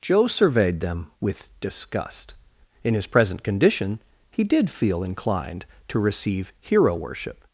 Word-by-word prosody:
Joe 205 +5 +5
surveyed 115 - +3
them 85 -1 -6
with - - -4
disgust. - - -5 0.5
In 115 0 +2
his 100 -3 -2
present 110 -6 +3
condition 100 0 +2 0.3
he 225 - 0
did 215 - +3
feel 95 -10 -1
inclined 95 0 -4 0.2
to - - -1
receive 100 -2 0
hero 85 - +4
worship. 85 - -9
105 Hz, 135 wpm, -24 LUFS, 95-120 Hz, 0.5 s, Joe